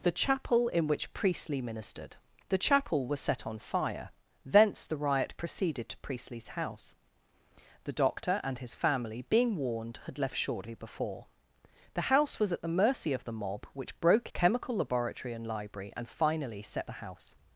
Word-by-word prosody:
the 175 - +4
chapel 240 +3 +3
in 170 -6 +1
which 150 -1 -1
Priestley 170 -8 +2
ministered. 110 -3 -6 0.3
The 190 - +3
chapel 190 - +3
was 145 +2 -2
set - - 0
on 110 0 -6
fire. - - -3 0.3
Thence 205 +9 +6
the 155 - -3
riot 140 -2 0
proceeded 170 - -1
to - - -6
Priestley's 120 -3 -3
house. - - -3 0.9
The - - -5
doctor - - +1
and 135 -2 -3
his 125 -1 -3
family, 120 -3 -1
being 230 -2 +4
warned, 115 -4 -4
had - - -9
left 135 -2 -2
shortly 115 +1 -2
before. 115 -1 -7 0.7
The - - -1
house 280 +2 +4
was 210 -3 +3
at 175 - -3
the - - -4
mercy 185 - +3
of 125 - -4
the 115 - -6
mob, 105 -2 -6
which 135 -2 -8
broke 195 +8 +4
chemical 225 +6 +2
laboratory 125 -2 -2
and 115 0 -7
library, 105 -3 -6
and 120 -1 -5
finally 150 -10 -1
set 105 - -4
the - - -10
house. - - -5
140 Hz, 170 wpm, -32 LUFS, 115-180 Hz, 0.9 s, Thence